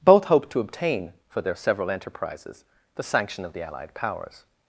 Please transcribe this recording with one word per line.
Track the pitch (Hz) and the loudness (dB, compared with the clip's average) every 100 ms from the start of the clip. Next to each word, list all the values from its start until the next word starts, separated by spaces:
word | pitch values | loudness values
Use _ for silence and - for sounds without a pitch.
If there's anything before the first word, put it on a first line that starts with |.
Both | - 202 | 10 8
hoped | 196 156 - | 8 2 2
to | 131 | -4
obtain | 104 - 170 117 87 - _ | -4 -4 -4 -4 -6 -16 _
for | 113 | -6
their | 92 | -4
several | 87 - 101 92 | -2 -2 0 -2
enterprises | 95 - - 80 78 - - _ _ _ | -4 -8 -10 -10 -10 -16 -20 _ _ _
the | - | -12
sanction | - 123 101 - | -2 -2 -2 -8
of | 90 | -10
the | 85 | -10
allied | 80 67 78 | -10 -12 -14
Powers. | - 113 85 - - _ _ | -8 -8 -6 -12 -18 _ _